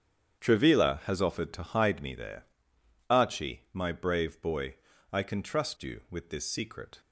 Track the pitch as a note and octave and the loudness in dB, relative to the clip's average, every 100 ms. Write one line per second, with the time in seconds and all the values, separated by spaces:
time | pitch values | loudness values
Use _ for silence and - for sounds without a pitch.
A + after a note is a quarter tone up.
0 | _ _ _ _ - G#2+ D3+ C3+ D2 C#2 | _ _ _ _ 4 6 8 6 4 2
1 | - F#2 F2+ - D#2+ - E2 A2+ G#2+ D#2 | -4 0 0 0 -6 -6 -4 0 2 0
2 | C#2 B1 G#1+ G#1 _ _ _ _ _ _ | -8 -10 -10 -12 _ _ _ _ _ _
3 | _ B2+ A#2 - C#2+ A#1+ _ F#2 F2+ E2 | _ 4 4 0 -6 -8 _ -4 -4 -2
4 | F2+ F2 D#2+ - E2+ D#2 C2+ - _ _ | 0 0 0 -2 -4 -4 -6 -10 _ _
5 | _ G2 G2 G2+ - D#3 C#3+ - C2+ A1 | _ -4 -2 -6 -2 -4 -4 -8 -10 -10
6 | _ F2 - D2 - - - - - - | _ -12 -8 -8 -6 -8 -8 -10 -16 -18
7 | _ | _